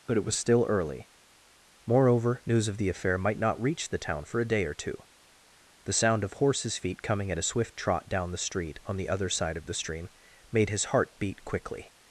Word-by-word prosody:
But - - +1
it - - +2
was - - +1
still 120 0 +5
early; 90 -8 -2 0.8
moreover, 120 0 +5
news 115 -2 +3
of 105 -2 -4
the 100 -4 0
affair 90 +1 0
might 100 +3 0
not 110 -1 +1
reach 145 +7 -1
the - - -2
town 75 0 -5
for 115 - -3
a 120 - +1
day 110 -4 +2
or 75 - -4
two. - - -6 0.9
The - - -3
sound 110 -2 +4
of 100 - -4
horses' 130 -6 +1
feet 90 0 -5
coming 100 -3 -2
at 85 - -2
a - - -4
swift 115 -2 0
trot - - -1
down 90 -2 -2
the 90 - -6
street 85 -7 -4
on 100 -4 -5
the 95 - -5
other 95 -1 -1
side 85 -2 0
of 85 - -11
the - - -7
stream 85 +2 -5 0.4
made 110 -3 +4
his 105 -2 +1
heart - - +1
beat 100 -2 -6
quickly. - - -7
105 Hz, 225 wpm, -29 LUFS, 90-115 Hz, 0.9 s, still